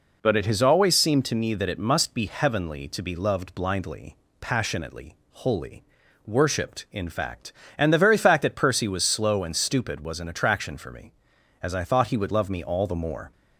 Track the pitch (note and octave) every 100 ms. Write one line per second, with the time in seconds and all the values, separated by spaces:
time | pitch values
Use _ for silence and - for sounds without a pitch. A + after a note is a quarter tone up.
0 | _ _ A2 G#2 G2 G2+ B2+ E3+ G3 -
1 | E3 C#3+ B2+ A2+ A2+ G2+ F#2 D#2+ G#2+ D#3
2 | - B2+ G2+ - D3 A2 E2+ C#2+ C#2 -
3 | F2+ E2+ G#2 F#2+ F2 - F2+ G2 D#2+ B1
4 | - - _ _ - A#2+ G#2+ F2+ C2+ B1
5 | C#2+ - _ - C3 G2 B1 A2 _ _
6 | _ _ - A2 D3 - D#2+ - - G#2+
7 | F2 - C2 A#1+ - - - - D3+ D#3+
8 | G3+ G#3+ G3 D#3 C#3 - C#3+ A#2+ G#2+ F#2
9 | - - G#2+ G#2 E2+ E2 - C3+ G#2+ D2
10 | D#2 D#2+ E2+ E2+ A#2 G2+ - C#2+ B1+ A#1+
11 | - _ _ _ _ _ F2+ F2+ F2 B2+
12 | A#2+ A#2+ F#2+ G#2 G2 F2+ D#2 F2 G2+ F2
13 | E2 C2 - _ _